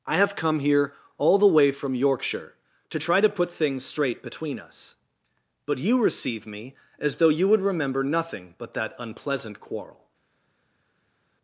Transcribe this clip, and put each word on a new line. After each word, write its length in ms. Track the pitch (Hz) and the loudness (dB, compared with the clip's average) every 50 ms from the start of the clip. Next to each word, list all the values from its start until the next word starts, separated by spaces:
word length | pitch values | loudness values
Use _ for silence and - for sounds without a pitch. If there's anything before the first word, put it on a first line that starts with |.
| _ | _
I 120 | - 151 | 0 2
have 180 | 170 202 180 - | 2 2 2 0
come 240 | - 160 160 156 151 | -4 -2 0 0 0
here 340 | 139 147 143 143 143 139 - - _ _ _ | 2 2 2 2 2 -2 -6 -20 _ _ _
all 200 | - 147 160 190 | 0 2 4 4
the 100 | 190 202 | 6 6
way 240 | 202 165 156 143 139 | 6 6 6 6 4
from 240 | 135 - - 131 131 | 2 -2 -4 -4 -2
Yorkshire 600 | 123 131 139 135 123 - - - 95 78 78 _ _ _ _ _ _ _ _ | 0 2 2 2 0 -2 -6 -6 -6 -8 -12 _ _ _ _ _ _ _ _
to 100 | - 151 | -6 -4
try 220 | - - 170 196 | 0 0 2 2
to 80 | 202 208 | 2 2
put 220 | - - 175 175 | 2 0 -2 -2
things 340 | - - 160 143 135 131 - | 0 -2 -2 0 0 -4 -6
straight 360 | - - 156 143 131 117 - - | -8 -4 -2 -2 -2 -2 -4 -10
between 360 | 131 - - 160 151 135 104 | -14 -10 -8 -8 -6 -6 -8
us; 360 | 85 80 - - - - - _ _ _ _ _ _ _ _ _ _ _ _ _ _ | -10 -14 -12 -10 -10 -10 -12 _ _ _ _ _ _ _ _ _ _ _ _ _ _
but 120 | - 143 | -4 -4
you 240 | 127 139 202 247 254 | -2 0 0 2 4
receive 440 | 226 180 - - - 131 117 107 - | 2 2 2 0 -2 -2 -4 -6 -8
me 300 | 107 104 104 113 135 - _ _ _ _ - | -10 -10 -10 -12 -14 -16 _ _ _ _ -4
as 160 | - 147 131 | -4 -4 2
though 140 | - 170 160 | 4 4 4
you 180 | 156 156 185 | 6 4 4
would 140 | 196 214 196 | 4 4 2
remember 420 | 190 196 190 165 143 135 127 135 139 | 2 0 0 0 -2 -2 -2 -2 -2
nothing 520 | 139 156 165 160 - - 95 90 87 87 | 0 0 -2 -2 -4 -10 -12 -12 -16 -14
but 160 | _ 120 113 - | _ -14 -8 -6
that 220 | 127 110 110 - - | -6 -6 -6 -6 -10
unpleasant 600 | 120 113 107 - - 143 139 131 123 110 104 - | -10 -10 -10 -8 -6 -4 -4 -4 -6 -10 -12 -12
quarrel." 480 | - - 113 107 92 82 80 _ _ _ _ _ _ _ _ _ _ _ _ _ _ _ _ _ _ _ _ _ _ _ _ _ _ _ _ _ | -10 -8 -8 -8 -8 -12 -18 _ _ _ _ _ _ _ _ _ _ _ _ _ _ _ _ _ _ _ _ _ _ _ _ _ _ _ _ _